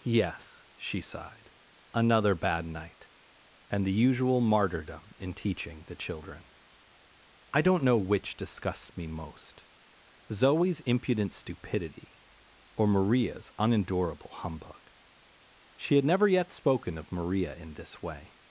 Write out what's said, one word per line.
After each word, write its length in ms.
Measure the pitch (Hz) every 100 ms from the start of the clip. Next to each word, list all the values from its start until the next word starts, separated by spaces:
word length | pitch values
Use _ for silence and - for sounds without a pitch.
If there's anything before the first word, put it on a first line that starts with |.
"Yes," 600 | 127 113 87 - - - -
she 240 | - - 98
sighed, 520 | - - - - - - - - -
"another 400 | 117 117 113 104
bad 320 | 90 95 85
night, 440 | 82 78 80 - - - - - - - -
and 160 | 104
the 60 | 95
usual 500 | 98 127 123 127 127
martyrdom 720 | 113 107 98 82 76 78 - -
in 160 | 92
teaching 480 | 87 104 90 85 78
the 80 | 85
children. 520 | - - 80 78 76 - - - - - - - - - - -
I 80 | 147
don't 220 | 160 185
know 160 | 131 117
which 360 | 95 101 -
disgusts 640 | - 95 - 98 - - -
me 80 |
most 600 | 82 80 76 - - - - - - - - - -
Zoe's 480 | 101 131 156 185 170
impudent 520 | - 123 - 110 101
stupidity, 920 | - - 87 - 110 82 - - - - - - - -
or 120 | - 107
Maria's 640 | 98 98 127 101 - - -
unendurable 720 | 110 113 90 92 87 76 -
humbug." 580 | - 95 80 - - - - - - - - - - -
She 220 | - - 143
had 80 |
never 220 | 135 185 208
yet 240 | 185 175
spoken 460 | - 147 131 - 80
of 140 | 76
Maria 440 | 90 85 98 82
in 200 | 71 82
this 260 | 76 - -
way. 360 | 85 73 - - -